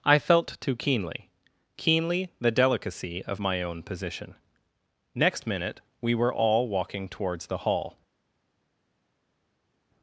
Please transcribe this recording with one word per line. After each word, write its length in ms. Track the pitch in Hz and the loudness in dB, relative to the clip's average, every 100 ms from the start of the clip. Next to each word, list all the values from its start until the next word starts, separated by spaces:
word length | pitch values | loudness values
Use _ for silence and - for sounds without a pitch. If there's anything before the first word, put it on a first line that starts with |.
I 140 | - 147 | 6 4
felt 400 | - 170 165 - | 6 4 4 -6
too 160 | - | -4
keenly 540 | 120 - 123 87 82 - _ _ _ _ | -2 0 0 -2 -8 -14 _ _ _ _
keenly 540 | - - 160 165 175 185 _ | -4 0 2 0 -4 -6 _
the 100 | 120 | 0
delicacy 720 | 113 131 120 101 - 87 87 | 4 4 2 -4 -8 -8 -8
of 180 | - 101 | -6 -4
my 220 | 98 92 | -2 -2
own 220 | 90 82 | -4 -6
position. 500 | 82 92 92 - - - _ _ _ _ _ _ _ | -8 -6 -6 -8 -12 -16 _ _ _ _ _ _ _
Next 300 | 123 165 - - | 0 0 0 -4
minute 340 | 95 90 - _ _ | -2 -4 -8 _ _
we 140 | 117 | 0
were 180 | 117 120 | 2 0
all 360 | - 113 110 123 | 2 4 4 2
walking 380 | 98 92 101 95 | -2 -2 -6 -10
towards 400 | - 95 87 - | -4 -4 -4 -6
the 120 | 92 | -4
hall. 380 | - 92 80 - _ _ _ _ _ _ _ _ _ _ _ _ _ _ _ _ _ _ _ _ | -2 -2 -4 -12 _ _ _ _ _ _ _ _ _ _ _ _ _ _ _ _ _ _ _ _